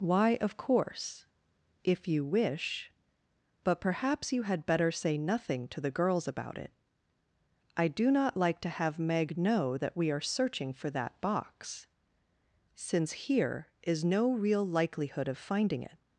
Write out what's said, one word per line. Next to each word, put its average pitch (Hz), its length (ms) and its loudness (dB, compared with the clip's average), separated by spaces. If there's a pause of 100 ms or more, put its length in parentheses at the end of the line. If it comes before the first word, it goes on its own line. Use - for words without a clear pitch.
"Why, 196 400 4
of 208 160 -2
course, - 680 0 (560)
if - 240 0
you 151 180 2
wish, 160 680 -2 (720)
but 175 160 2
perhaps 262 540 -2
you 247 80 0
had 196 240 -2
better 165 260 2
say 160 240 0
nothing 147 520 -2
to - 120 -10
the 139 120 -2
girls 175 360 2
about 120 300 -6
it. - 140 -10 (1040)
I 170 100 2
do 220 220 2
not 269 260 2
like 175 260 2
to 175 80 -4
have 160 280 -2
Meg 165 400 0
know 170 400 2
that 139 220 -4
we 165 120 2
are 147 120 0
searching 202 500 -2
for 147 200 -6
that 131 280 -4
box, - 680 -6 (880)
since - 380 -2 (160)
here 156 400 0 (140)
is 160 200 0
no 202 300 2
real 208 340 2
likelihood 160 600 -2
of 131 100 -4
finding 196 440 0
it." - 160 -14 (200)